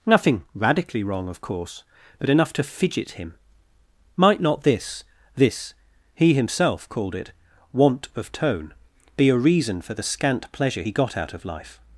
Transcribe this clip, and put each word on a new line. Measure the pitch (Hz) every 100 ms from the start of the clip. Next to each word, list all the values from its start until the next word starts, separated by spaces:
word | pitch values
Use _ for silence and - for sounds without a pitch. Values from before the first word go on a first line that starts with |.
Nothing | - 220 180 110 -
radically | 104 110 160 175 120
wrong, | 98 95 92
of | 85
course, | - 90 87 - _ _ - _
but | 131
enough | 147 151
to | -
fidget | 143 - 180 - -
him. | - 82 - _ _ _ _ _ _ _
Might | - 190 208
not | 170 147
this... | 147 110 - - - _ _
this | - 131 - - _ _ _ _
he | _ 165
himself | 139 113 - 175 117 -
called | - 98
it | 90 - _ _ _ _
"want | 123 139 127 -
of | - 104
tone" | - 156 92 78 - _ _ _ -
be | 135
a | 123
reason | 139 175 120 90
for | -
the | 107
scant | - - 143 127 -
pleasure | - 135 104
he | 107
got | 104 127 -
out | 78
of | -
life? | 95 80 - - _